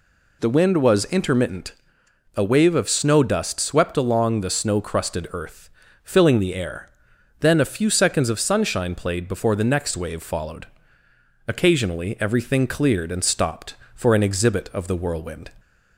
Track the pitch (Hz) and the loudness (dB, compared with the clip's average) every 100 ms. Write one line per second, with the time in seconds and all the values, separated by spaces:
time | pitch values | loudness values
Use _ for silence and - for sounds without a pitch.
0 | _ _ _ _ 117 139 185 175 127 104 | _ _ _ _ 0 2 4 4 4 4
1 | 127 185 185 127 120 92 - _ _ _ | 2 -2 0 0 0 -4 -14 _ _ _
2 | _ _ _ - 98 135 170 160 98 - | _ _ _ -4 2 4 4 2 -2 -2
3 | 147 151 117 90 80 - - 147 175 - | 2 4 4 0 -4 -6 -2 0 0 0
4 | 123 113 113 113 92 - 107 104 - 104 | 0 2 2 0 -2 -4 0 -2 0 -4
5 | - 90 82 90 78 - - _ _ _ | -4 -8 -8 -10 -12 -16 -20 _ _ _
6 | - 190 170 117 92 90 82 - - _ | 0 4 6 4 0 -4 -8 -10 -18 _
7 | _ _ _ _ 151 165 131 - 208 - | _ _ _ _ 2 2 0 -2 -2 2
8 | 185 - 120 110 - 208 214 95 90 87 | 2 2 0 -2 0 0 0 -2 -4 -4
9 | 90 87 90 98 117 104 113 143 - 87 | -4 -4 -6 -2 0 2 2 0 -2 -6
10 | 85 82 - 82 78 87 - _ _ _ | -6 -8 -6 -6 -6 -12 -18 _ _ _
11 | _ _ _ _ - - 175 156 104 85 | _ _ _ _ -10 0 2 4 0 -2
12 | 90 - 107 120 - 135 131 - 143 98 | -6 -4 0 0 0 0 0 0 0 0
13 | 82 90 - - 85 - - - - - | -2 -4 -2 0 -2 -4 -18 -20 -20 -2
14 | 127 110 101 95 120 104 - 101 90 90 | 2 4 2 2 0 0 -6 -10 -4 -4
15 | 87 82 80 76 - - _ _ _ | -4 -6 -8 -14 -18 -20 _ _ _